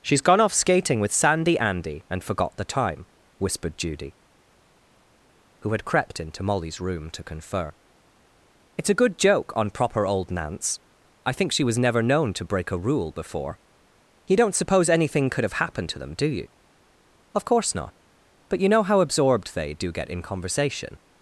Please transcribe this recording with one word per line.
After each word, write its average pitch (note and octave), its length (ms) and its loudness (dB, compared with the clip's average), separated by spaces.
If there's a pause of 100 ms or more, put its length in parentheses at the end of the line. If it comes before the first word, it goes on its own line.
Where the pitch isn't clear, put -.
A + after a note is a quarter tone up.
"She's C#3+ 200 2
gone F#3+ 200 6
off G#3+ 120 4
skating F3+ 460 2
with G#2 140 0
Sandy D#3+ 460 2
Andy F2 500 -4
and F2+ 140 -6
forgot - 340 -2
the G2 80 -6
time," F2 400 -4 (320)
whispered F2+ 400 -4
Judy, D2 380 -8 (1500)
who G#2+ 100 -4
had A2 120 -2
crept - 360 -2
into D#2+ 240 -8
Molly's F#2+ 360 -2
room F2 320 -6
to - 120 -14
confer. D#2+ 500 -8 (1000)
"It's - 140 -4
a G3+ 100 2
good A#3+ 180 4
joke G3 380 4
on G#2+ 160 0
proper A2+ 340 0
old F#2+ 240 0
Nance. E2+ 480 -4 (480)
I B2+ 60 -2
think F3+ 200 -2
she D3+ 120 0
was A#2 140 2
never A#2+ 260 4
known C3 300 2
to - 100 -6
break F#2 260 -2
a F#2 80 -2
rule G2 320 -2
before." D2+ 480 -8 (720)
"You F#3+ 80 4
don't G#3+ 200 2
suppose F3+ 320 2
anything D#3+ 420 2
could B2 140 -2
have G2 100 -2
happened - 360 -4
to - 100 -8
them, C#2 140 -10
do C#3 140 -2
you?" A2 200 -4 (840)
"Of G#3 100 0
course - 300 2
not. C#2 200 -6 (540)
But F3+ 120 -2
you F#3+ 80 4
know G#3+ 160 6
how G3 160 4
absorbed C3+ 560 2
they D2+ 180 -4
do F2 180 -4
get E2 180 -6
in F2 120 -6
conversation. F#2+ 800 -4 (220)